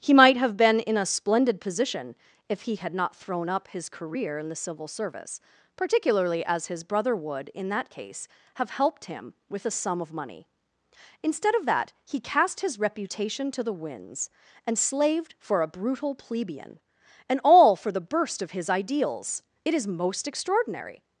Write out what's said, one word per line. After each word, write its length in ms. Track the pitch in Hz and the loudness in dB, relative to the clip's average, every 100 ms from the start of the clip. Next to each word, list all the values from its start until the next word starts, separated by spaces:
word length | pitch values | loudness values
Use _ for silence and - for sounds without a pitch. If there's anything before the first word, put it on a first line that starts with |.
He 140 | - | 8
might 200 | 277 262 | 10 10
have 220 | 247 254 202 | 8 0 4
been 220 | 226 220 | 4 4
in 160 | - 220 | 2 0
a 80 | |
splendid 560 | 185 - - 226 254 185 | 0 -2 2 4 4 0
position, 540 | 202 175 262 170 123 117 _ _ _ | -6 -2 -2 -4 -10 -16 _ _ _
if 120 | 202 | -6
he 160 | - 208 | -6 -6
had 180 | 180 | -6
not 200 | 185 180 | -4 -4
thrown 320 | - - 180 170 | -6 -8 -6 -2
up 200 | 190 - | -4 -6
his 200 | 180 160 | -12 -12
career 520 | - 160 165 190 147 | -12 -8 -6 -6 -6
in 100 | 156 | -8
the 60 | |
Civil 320 | 160 - 156 156 | -8 -10 -10 -12
Service, 520 | - 202 98 - - _ _ _ | -8 -8 -8 -14 -16 _ _ _
particularly 680 | - 370 466 330 208 180 170 | -6 0 2 4 2 2 -2
as 240 | - 170 - | -2 -4 -4
his 160 | 170 | -10
brother 320 | 165 208 220 | -2 -2 0
would, 340 | 214 151 135 143 | -4 -4 -8 -10
in 200 | - 190 | -10 -6
that 220 | 208 - | -6 -6
case 360 | - 101 - - _ _ | -14 -14 -14 -16 _ _
have 160 | - - | -8 -8
helped 340 | - 320 - | 0 -2 -2
him 280 | - 139 117 _ _ | -12 -12 -12 _ _
with 180 | 147 | -6
a 60 | - | -4
sum 300 | - 208 175 | -4 -4 -4
of 100 | 156 | -4
money. 360 | 156 131 85 - _ _ _ _ - - _ | -8 -10 -14 -20 _ _ _ _ -20 -20 _
Instead 320 | 311 311 415 | -4 0 2
of 100 | 440 | 2
that 280 | 254 143 - _ | 2 0 -2 _
he 160 | - 269 | -8 -8
cast 420 | - 285 359 - | 0 0 0 0
his 180 | 381 214 | -6 -2
reputation 720 | 208 208 196 - 214 - 277 | -4 -2 -10 -4 -6 -4 -6
to 120 | 262 | -4
the 100 | 226 | -6
winds 560 | 180 156 117 90 120 - _ _ - - | -6 -8 -10 -12 -10 -10 _ _ -10 -4
and 100 | 226 | -2
slaved 580 | - 277 294 320 320 - | -2 2 2 2 -4 -20
for 220 | - 196 | -2 0
a 60 | 160 | 0
brutal 480 | 180 220 262 294 | -2 -4 -2 -4
plebeian; 640 | 277 - 233 202 143 - - _ _ _ - - | -6 -8 -6 -6 -8 -14 -20 _ _ _ -20 -4
and 100 | - | 2
all 320 | 285 359 269 | 10 10 10
for 160 | 180 220 | 6 -2
the 100 | 185 | -4
burst 400 | 165 320 302 - | -2 -2 -2 -4
of 100 | 175 | -6
his 200 | 190 170 | -4 -2
ideals! 720 | 185 196 285 190 113 - - _ _ | -2 0 -2 -2 -2 -8 -10 _ _
It 120 | - | -2
is 100 | 311 | -2
most 420 | 208 170 180 196 285 | -2 -2 -2 -2 -8
extraordinary! 760 | - - 415 392 160 87 90 _ _ | -8 -2 0 0 -6 -10 -16 _ _